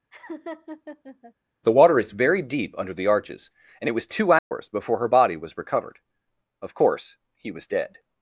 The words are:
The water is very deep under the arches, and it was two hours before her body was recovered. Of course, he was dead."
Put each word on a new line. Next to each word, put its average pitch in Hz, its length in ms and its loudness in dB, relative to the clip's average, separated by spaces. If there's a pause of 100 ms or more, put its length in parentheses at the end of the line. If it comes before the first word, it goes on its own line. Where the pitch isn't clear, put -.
(1600)
The 113 80 4
water 143 260 6
is 101 140 -2
very 143 300 0
deep 127 360 -6
under 92 160 -8
the 92 120 -4
arches, - 440 -2 (300)
and 117 80 -4
it 120 40 -2
was 113 140 -4
two 190 260 0
hours - 360 0
before 104 300 -4
her 117 100 -2
body 117 300 4
was 80 200 -12
recovered. - 440 -6 (600)
Of - 140 -14
course, 101 420 2 (180)
he - 160 -12
was 78 160 -12
dead." - 320 -4 (240)